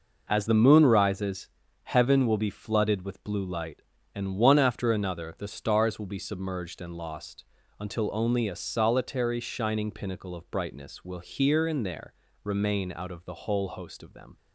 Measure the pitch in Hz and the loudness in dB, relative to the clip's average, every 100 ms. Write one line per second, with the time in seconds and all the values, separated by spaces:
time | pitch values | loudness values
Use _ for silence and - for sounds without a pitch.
0 | _ _ - 107 104 110 123 151 147 110 | _ _ -2 0 4 6 10 10 8 6
1 | 98 98 101 95 - _ _ _ - 127 | 4 0 -4 -4 -12 _ _ _ 0 2
2 | 123 139 123 107 107 - - 107 107 98 | 4 4 4 2 0 -4 0 2 2 0
3 | 95 - 104 104 92 87 80 - _ _ | -4 -8 -4 -4 -2 -4 -6 -10 _ _
4 | _ 101 98 95 123 147 131 - 120 107 | _ -6 -4 4 6 6 4 0 0 0
5 | 101 85 82 - 101 - - 107 113 107 | -2 -4 -8 -8 -10 -6 0 2 2 -2
6 | 101 98 - 92 95 92 87 - 87 85 | -8 -8 -8 -6 -6 -6 -8 -10 -10 -8
7 | 82 76 - - _ _ _ _ 104 - | -8 -10 -12 -20 _ _ _ _ -6 -4
8 | 104 104 117 123 110 87 - 117 110 127 | -2 0 0 2 0 -4 -6 0 0 0
9 | 123 135 120 120 - - 110 107 107 - | -2 -4 -2 -4 -8 -4 -2 -2 -4 -6
10 | 98 92 92 87 - 98 87 69 71 - | -8 -6 -8 -10 -6 -4 -4 -8 -14 -14
11 | 92 90 - - 139 151 160 151 98 82 | -10 -10 -10 -2 2 2 0 -2 -4 -6
12 | - _ _ _ 104 101 104 101 92 85 | -12 _ _ _ -4 0 0 0 -2 -6
13 | 90 87 - 85 - 101 98 - 85 - | -8 -10 -10 -10 -2 -2 -2 -6 -12 -14
14 | - - 50 - _ | -18 -18 -18 -20 _